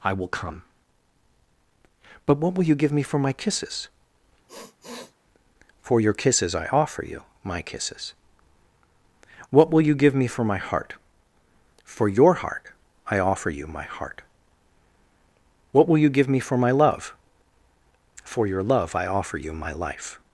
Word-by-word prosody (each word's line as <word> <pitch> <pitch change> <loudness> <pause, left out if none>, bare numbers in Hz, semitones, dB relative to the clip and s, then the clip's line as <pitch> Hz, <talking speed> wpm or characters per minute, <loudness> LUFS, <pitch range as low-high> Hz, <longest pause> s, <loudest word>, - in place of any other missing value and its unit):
I 95 - 0
will 95 -1 -6
come. - - -9 1.6
But 145 0 +3
what 175 +3 -1
will 185 - +1
you 155 -3 +3
give 150 0 +1
me 145 -1 0
for 145 +2 -3
my 135 -1 0
kisses? 210 +8 -5 1.9
For 120 -2 +2
your 105 -1 +2
kisses - - +1
I - - -4
offer - - 0
you - - -13 0.2
my - - -7
kisses. - - -8 1.4
What 155 +4 +7
will 160 0 +6
you 150 -1 +3
give 145 0 +4
me 130 -2 +1
for 120 0 -5
my 100 -3 -1
heart? - - -6 0.9
For 105 - -2
your 100 - +6
heart - - -7 0.5
I 105 -2 0
offer 95 -1 -1
you 70 0 -10
my 75 -2 -11
heart. - - -12 1.5
What 160 - +6
will 160 -2 +5
you 150 0 +6
give 140 0 +2
me 135 -1 +2
for 125 +1 -3
my 125 0 +3
love? 150 +3 +2 1.1
For 115 -3 -3
your 95 -1 -3
love 110 -7 0
I 90 -1 -2
offer 100 +1 -4
you 80 0 -10
my 80 0 -9
life. 80 +1 -9
125 Hz, 155 wpm, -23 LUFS, 95-145 Hz, 1.9 s, What